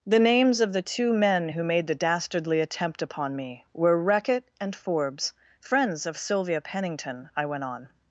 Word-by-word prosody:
"The 220 +2 +6
names 240 +1 +6
of 215 -4 +3
the 190 - +1
two 235 +5 0
men 195 -6 +3
who 165 +2 -4
made 170 0 +1
the 155 - +1
dastardly 165 0 0
attempt 165 +1 -3
upon 145 -3 -5
me 125 -2 -9
were 170 +1 +4
Reckitt 210 +7 +2 0.2
and 200 0 -4
Forbes 155 -8 -2 0.3
friends 255 - 0
of 165 -2 -6
Sylvia 180 -6 -1
Pennington," 150 -8 -7
I 150 0 -1
went 145 -1 -5
on. 125 0 -8
170 Hz, 180 wpm, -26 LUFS, 150-200 Hz, 0.3 s, The